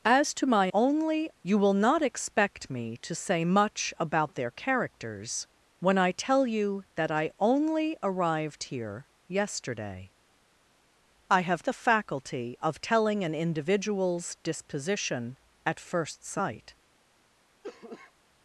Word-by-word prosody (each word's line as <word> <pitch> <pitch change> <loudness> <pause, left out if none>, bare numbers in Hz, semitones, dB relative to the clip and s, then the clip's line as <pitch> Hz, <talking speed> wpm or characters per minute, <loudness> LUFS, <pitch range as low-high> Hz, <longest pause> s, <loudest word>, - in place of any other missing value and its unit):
As 260 +7 +6
to 295 - -1
my 205 -6 +5
only, 310 - +2
you 200 +5 +2
will 200 -1 +5
not 250 +11 +4
expect 215 - 0
me 115 -3 -7
to 170 - -8
say 165 0 0
much 205 +4 +3
about 160 -2 0
their 120 -3 -4
characters 115 - -3 0.3
when 190 +2 +4
I 180 -1 +5
tell 265 +8 +3
you 205 -4 -1
that 160 -1 0
I 155 +1 0
only 310 +8 +2
arrived 165 -6 -1
here 115 -1 -9 0.2
yesterday. 115 - -4 1.2
I 190 -2 +6
have 175 -2 -1
the 265 - -1
faculty 145 - 0
of 155 -2 -2
telling 215 -4 +2
an 160 - -2
individual's 175 +3 -1
disposition 150 -6 -4 0.3
at 160 +1 -1
first 170 -5 -5
sight. - - -5
185 Hz, 120 wpm, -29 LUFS, 155-215 Hz, 1.2 s, As